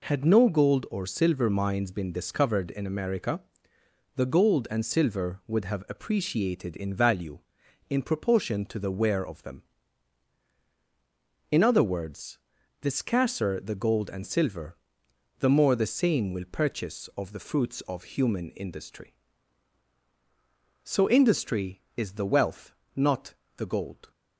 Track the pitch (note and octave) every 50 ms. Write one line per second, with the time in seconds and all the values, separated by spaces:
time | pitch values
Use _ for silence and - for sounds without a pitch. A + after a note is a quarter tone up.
0 | - - D3 C3+ C3+ D#3+ F#3+ A3+ B3+ A3+ D#3 D3+ C#3+ C#3 C#3+ C3+ B2+ - - G2+
1 | F#2 - - - E3 E3+ D#3 B2+ B2 A2 G2+ G2 G2 G2+ G2 G2 G2 F#2 F2+ G#2+
2 | F#2+ F#2 E2+ F2+ - - - - C#3+ A#2+ A2 G2 F#2 F2 - G#2 G2+ F#2+ G2 G2+
3 | F#2+ F#2+ F#2+ F#2 - A#2+ D3+ F#3 _ _ _ _ _ _ _ _ _ _ _ _
4 | _ _ _ - B2+ B2+ C3 E3+ G3+ A3 F#3+ C#3 A2+ - A2 A2+ A2 - - D#3+
5 | D#3 A#2+ G2 G2+ F2+ F2+ F#2+ - _ - A2 A2 G2 F#2 G#2+ F#2+ F#2+ - G#2+ _
6 | - - G#3+ G#3 F3+ - - A2 G2 F#2+ F#2 - - F2+ D#2+ - F#2+ G2 G2 F#2
7 | A#2+ A#2+ A2 F2+ F2 D#2 D2 - _ _ _ _ _ _ _ _ _ _ C#3 C#3
8 | C3+ - D#3+ D3+ - - A#3+ G#3+ - - A2 G2+ G2+ - - G#2+ F#2+ G2 F#2+ F#2+
9 | A2 A2 G2+ F#2+ - - D#2+ - _ - C#2 C#2+ _ _ _ _ _ _ _ _
10 | _ _ _ _ _ _ _ _ _ _ _ _ _ _ _ _ _ _ _ _
11 | _ _ _ _ _ _ _ _ _ _ D3+ D#3 G3+ A#3+ A#3+ G3+ A#2+ F#2+ F2+ E2+
12 | E2 D#2+ D2+ - - - - _ _ _ _ _ _ _ _ _ - C#3+ - -
13 | - - - B3 C4 A#3 - - A2+ G2 F#2+ F#2+ F#2+ G#2+ G#2+ F#2+ A#2 A2 A2+ G#2+
14 | G#2 - - F#2+ F#2+ - - E3+ D#3+ B2 F#2+ F2 D#2 E2 - _ _ _ _ _
15 | _ _ _ _ _ _ _ _ - C3 C#3 D3+ D3+ C#3 B2+ A2+ A2 - - -
16 | - F3 E3 C3 G#2+ F#2+ F#2 F#2 F2+ _ - - D3+ C#3+ - - - D#2+ - -
17 | - - _ - G2 F#2 G2+ G2 - - - D3 B2+ A#2 - - - - F#2 F2
18 | - - - - C3 A#2+ G#2 F2+ F2+ D#2+ - - G2 F#2 D#2 D#2+ - - - -
19 | - _ _ _ _ _ _ _ _ _ _ _ _ _ _ _ _ _ _ _
20 | _ _ _ _ _ _ _ _ _ _ _ _ _ _ _ _ _ - - -
21 | G3 - A3+ C#4 C4+ A#3+ F3 - - - B2 G#2 G2 F#2+ F#2+ _ _ _ _ -
22 | A2+ F#2+ F#2+ G#2+ G2+ G2 B2+ C#3+ A#2+ E2+ D#2+ - - - _ _ _ _ _ C3+
23 | C#3 D3 C3+ - _ - _ _ _ _ _ - A2+ F2+ - G#2 F2 C#2 - _
24 | - _ _ _ _ _ _